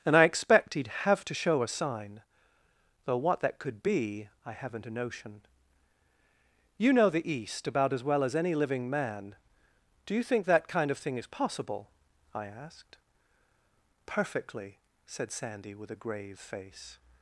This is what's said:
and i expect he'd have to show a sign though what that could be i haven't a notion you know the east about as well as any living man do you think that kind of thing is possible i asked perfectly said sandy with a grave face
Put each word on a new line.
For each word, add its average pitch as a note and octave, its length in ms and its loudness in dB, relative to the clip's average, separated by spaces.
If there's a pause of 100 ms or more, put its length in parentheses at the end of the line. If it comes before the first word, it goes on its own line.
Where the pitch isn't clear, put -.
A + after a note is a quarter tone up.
and D#3 120 6
i D#3+ 60 10
expect - 500 4
he'd C#3+ 180 -6 (120)
have G3 220 4
to - 80 -8
show D#3 300 2
a A#2 60 0
sign G#2+ 540 -6 (840)
though B2+ 120 0
what D#3+ 240 0
that - 180 -2
could A2 240 -8
be G#2+ 460 0 (160)
i A2+ 80 -10
haven't A#2+ 340 -10
a A2+ 40 -10
notion A2 500 -8 (1400)
you B3+ 160 6
know A3+ 160 8
the E3 200 0
east B2 380 -4
about C#3 260 4
as B2 120 -2
well C#3+ 180 4
as B2 100 0
any E3 220 2
living C3 340 0
man G#2+ 460 -4 (680)
do G3 100 -4
you A#3+ 80 0
think A3 240 2
that E3 220 4
kind D3+ 240 0
of - 80 -2
thing C3 180 -4
is A#2 80 -8
possible G#2 640 -6 (420)
i G#2+ 140 -6
asked A#2+ 520 -16 (1080)
perfectly A2+ 720 -6 (300)
said - 240 -8
sandy G#2 420 -10
with G#2 160 -14
a A2 140 -12
grave G2+ 340 -8
face - 640 -14 (220)